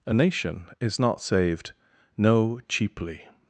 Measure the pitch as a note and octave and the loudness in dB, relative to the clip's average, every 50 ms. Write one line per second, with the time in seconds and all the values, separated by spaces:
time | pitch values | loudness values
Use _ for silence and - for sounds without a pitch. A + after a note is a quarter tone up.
0 | _ - G#2+ A2+ D3+ F#3+ E3+ - - E2+ E2+ F2 E2+ - - _ A#2+ A2 - - | _ 0 2 2 2 2 0 -2 -6 -6 -8 -8 -14 -18 -10 _ -6 -4 -2 0
1 | B2+ A#2+ - - - - - F#2+ F#2 F2 E2 D#2+ - - - _ _ _ _ _ | 0 0 0 -2 -4 0 2 2 2 2 0 -4 -8 -18 -20 _ _ _ _ _
2 | _ _ _ - G#2 A2 A2+ A2+ A2 A2+ A#2 B2 - - - - A2 G2+ _ - | _ _ _ 2 4 4 4 4 2 0 -4 -8 -8 -8 -4 -4 -4 -4 _ -8
3 | F2+ E2+ D#2+ - - - _ _ _ | -10 -10 -10 -14 -18 -20 _ _ _